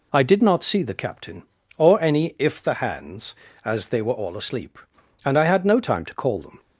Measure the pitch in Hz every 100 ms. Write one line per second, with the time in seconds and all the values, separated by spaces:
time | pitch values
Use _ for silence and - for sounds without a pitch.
0 | _ 139 131 202 220 175 - 101 90 95
1 | - - - - - _ _ - 160 214
2 | 165 147 165 - 147 - - 127 120 71
3 | 73 98 - - - _ 110 110 - 120
4 | 107 117 95 95 - 123 76 - _ _
5 | _ _ 139 139 160 185 190 233 180 95
6 | 82 - 135 98 69 - _